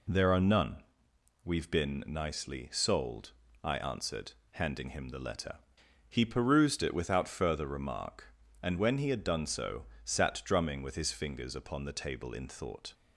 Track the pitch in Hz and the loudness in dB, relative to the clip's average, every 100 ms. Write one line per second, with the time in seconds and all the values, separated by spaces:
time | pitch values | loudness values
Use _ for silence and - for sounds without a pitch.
0 | - 92 92 92 95 104 65 - - _ | 2 6 6 8 6 4 2 -6 -16 _
1 | _ _ _ _ 92 82 76 85 71 69 | _ _ _ _ -2 -2 2 0 2 -4
2 | - 78 78 - - 67 62 - - 90 | -6 -4 -4 -6 -8 -10 -8 -2 2 2
3 | 62 57 - _ _ _ 80 69 69 55 | 0 -8 -14 _ _ _ -4 -2 -2 -4
4 | - 55 - - _ - 80 65 65 73 | -6 -8 -10 -18 _ -4 -2 -2 -6 -8
5 | 65 65 62 53 - - _ _ - _ | -10 -8 -8 -8 -10 -14 _ _ -20 _
6 | _ - 113 123 120 151 147 - 80 85 | _ 2 2 2 6 6 6 2 0 0
7 | 85 92 85 - 90 76 71 69 69 55 | 2 2 2 0 2 2 -2 -4 -4 -4
8 | 50 - - _ - - 90 87 107 139 | -8 -12 -20 _ -20 -6 -2 2 2 2
9 | 143 120 92 80 76 - 52 50 - - | 0 -2 0 0 -2 -4 -4 -6 -10 -14
10 | - - 90 - - 92 80 69 67 82 | -4 2 2 0 2 4 4 -2 -6 -2
11 | 78 - 76 64 62 67 - 69 69 - | -4 -2 -6 -6 -8 -8 -8 -6 -6 -6
12 | 73 64 62 57 64 - 62 - - - | -6 -6 -6 -8 -8 -8 -10 -10 -14 -18
13 | _ | _